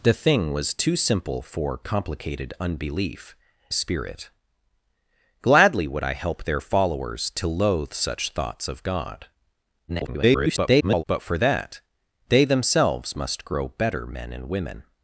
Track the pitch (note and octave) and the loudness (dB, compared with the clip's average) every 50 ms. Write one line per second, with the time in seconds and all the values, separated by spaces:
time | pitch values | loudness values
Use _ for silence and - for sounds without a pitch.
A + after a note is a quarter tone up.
0 | - A#2+ A2 - - D#3+ D3+ A#2+ E2+ D2+ C#2+ D2 D2 - - - - D#3+ F3 E3 | 4 4 2 4 2 2 4 4 2 0 0 -2 -2 -4 -4 -2 0 0 0 0
1 | - - A#2 F#2 - D2 C2+ B1 - - - E2 D2+ C#2+ C2 - - - A2 G2+ | 0 0 0 0 0 -2 -6 -6 -6 -6 -6 -4 -2 -2 -4 -6 -6 -4 -4 -4
2 | - - D2+ - - D#2 C#2+ - C2+ B1 - _ F2+ F2 E2+ C#2 D2 D2 D2 F#2 | -2 -4 -8 -6 -6 -6 -6 -6 -8 -10 -8 _ -4 -4 -4 -4 -4 -4 -2 -2
3 | G2+ D#2+ A1 - - - - _ _ _ _ _ _ _ - - - - F#2 D2+ | -4 -4 -6 -10 -18 -20 -20 _ _ _ _ _ _ _ -6 -4 -2 -2 -2 -2
4 | A1 G1+ - - - - _ _ _ _ _ _ _ _ _ _ _ _ _ _ | -4 -6 -10 -12 -16 -18 _ _ _ _ _ _ _ _ _ _ _ _ _ _
5 | _ _ _ _ _ _ _ _ - A#2+ C#3 D#3 F#3 G3+ D3+ G2+ D#2+ C#2 C2+ D2+ | _ _ _ _ _ _ _ _ 4 6 8 8 8 6 6 2 -2 -2 -2 -2
6 | C2 C2+ C2+ - - F2 D#2+ - - - D2+ C#2 - - - G2 G2 F2+ D#2 C2+ | -2 -2 -4 -2 -2 -4 -4 -4 -2 -2 -2 -2 -2 2 2 2 4 2 0 -2
7 | C2 A#1 A#1 - - - _ - - E2+ E2 F2 G2+ G#2+ F#2+ D#2+ D2 - - - | -4 -6 -6 -6 -8 -6 _ -2 -2 -2 0 2 2 2 2 0 -2 -4 -6 -6
8 | - - A#1+ - - - _ - C#2+ A1+ - _ - - C2+ - _ F#2 F#2 F2 | -6 -6 -4 -6 -6 -6 _ -4 -6 -6 -6 _ -8 -8 -8 -6 _ -4 -4 -4
9 | C2+ - - - - _ _ _ _ _ _ _ _ _ _ _ _ - E2 E2+ | -4 -6 -12 -14 -18 _ _ _ _ _ _ _ _ _ _ _ _ -6 -6 -6
10 | - - B1+ D2 A2+ A#2 C3 - - D#3+ - - F#2 - B2 D3 - - - E2+ | -4 -6 -4 2 4 4 4 4 2 0 0 0 4 4 4 4 6 4 2 2
11 | D#2+ - F2+ - - - F2 E2 A#2 C3+ B2+ - - - - - _ _ _ _ | 2 0 -2 -2 0 -2 0 2 2 2 2 0 -4 -8 -14 -20 _ _ _ _
12 | _ _ _ _ _ _ A#2 B2+ C#3+ C3 C#3 C3 A#2+ - - E3 C#3+ F#2 C2 B1 | _ _ _ _ _ _ 6 6 6 6 4 2 2 2 2 4 4 2 0 -2
13 | - - - D#2 C#2 B1+ - - - - D#2+ C#2+ C#2 B1+ _ - A2 A2+ - C2 | -6 -8 -6 -6 -6 -6 -6 -10 -6 -4 -2 -2 -2 -4 _ -2 -2 0 0 -4
14 | A#1+ A#1+ A#1+ A#1+ A#1 A#1 B1 B1 B1+ C#2 F2+ G2 E2+ C2 - - - _ _ _ | -6 -8 -10 -10 -10 -10 -10 -10 -6 -4 -4 -2 -2 -4 -8 -12 -18 _ _ _